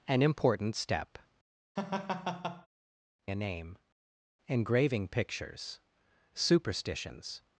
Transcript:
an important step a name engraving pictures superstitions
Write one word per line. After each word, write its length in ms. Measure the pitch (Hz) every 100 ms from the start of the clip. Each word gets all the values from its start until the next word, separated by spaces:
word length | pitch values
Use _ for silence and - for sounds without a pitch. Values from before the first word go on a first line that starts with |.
| -
an 160 | 131
important 520 | 147 151 135 101 107
step 420 | - - 82 76 - _ _ _ _ _ - 190 190 - 185 185 175 170 - _ _ _ _ _ _ -
a 60 | 98
name 420 | 104 85 82 92 _ _ _ _ _ _ -
engraving 600 | 127 107 120 143 113 95
pictures 720 | 120 104 - - - - - _ _ _ _ _
superstitions 1080 | - - 170 - 92 - - - - - - _